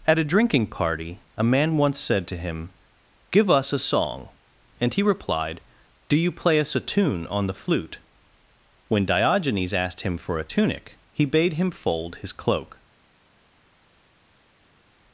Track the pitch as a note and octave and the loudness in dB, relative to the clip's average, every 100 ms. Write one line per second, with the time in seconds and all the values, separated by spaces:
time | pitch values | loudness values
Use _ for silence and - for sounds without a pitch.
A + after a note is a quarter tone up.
0 | - D#3+ D3+ F#3 A#3 C3+ G#2 - E2 D#2+ | 2 2 2 2 4 2 0 -2 -2 -2
1 | E2 F#2 _ - A2+ C3 D#3 D#3 C#3+ C#3 | -6 -10 _ -2 2 2 2 2 2 0
2 | - G#2 F2+ F2 F2 D#2+ E2 - _ _ | 0 0 -2 -6 -6 -6 -10 -14 _ _
3 | _ _ _ G3 G3+ C#3 C3 C3+ - A#2+ | _ _ _ 2 4 2 2 -4 0 0
4 | D#2+ B1+ B1+ - _ _ _ - A#2+ G3 | -2 -6 -14 -20 _ _ _ -4 -2 0
5 | G3+ F#3+ - E2 D#2+ E2 - _ _ _ | 0 0 -2 -2 -4 -8 -16 _ _ _
6 | _ D#3 F3 E3+ F3 D#3 D3 B2 - - | _ 0 0 0 2 2 2 -2 0 0
7 | F3+ F2+ E2 G2+ G2 G2 - D3 D#2+ - | 2 0 -2 -2 -2 -4 -2 -2 -2 -14
8 | _ _ _ _ _ _ _ _ _ G#2+ | _ _ _ _ _ _ _ _ _ 0
9 | F#2+ F#2 A#2+ G3 D3+ G2+ F2+ F#2+ F2+ - | 2 2 2 2 0 -2 0 -2 -2 -4
10 | G2+ E2+ - E2 D#2 - G#3 C#2+ - - | -4 -4 -4 -4 -2 0 0 0 -10 -20
11 | _ - C#3+ D#3 F3 D#3 F3+ - - E2 | _ -2 2 2 2 0 -4 -2 -2 -2
12 | E2+ - G2 - - F2 C2+ - _ _ | -4 -8 -10 -4 0 0 -2 -18 _ _
13 | _ _ _ _ _ _ _ _ _ _ | _ _ _ _ _ _ _ _ _ _
14 | _ _ _ _ _ _ _ _ _ _ | _ _ _ _ _ _ _ _ _ _
15 | _ | _